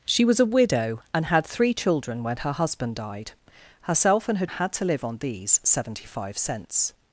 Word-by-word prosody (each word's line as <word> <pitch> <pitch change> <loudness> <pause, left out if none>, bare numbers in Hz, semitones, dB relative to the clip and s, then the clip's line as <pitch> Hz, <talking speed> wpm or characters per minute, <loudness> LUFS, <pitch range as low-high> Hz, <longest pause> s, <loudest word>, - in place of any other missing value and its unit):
She 240 - +4
was 240 +1 +3
a 255 - +7
widow, 165 - +1
and 160 -1 0
had 160 -1 +3
three 240 0 +1
children 135 - -2
when 120 +1 -4
her 145 - -4
husband 145 -6 -3
died. 105 -1 -10 0.5
Herself 195 +6 +3
and 225 - 0
her 185 - -1
had 180 +1 -5
to 195 - -2
live 155 -8 -1
on 115 -1 -6
these 105 -7 +3
seventy 110 -3 +1
five 100 +1 -10
cents. - - -1
150 Hz, 195 wpm, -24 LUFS, 115-195 Hz, 0.5 s, a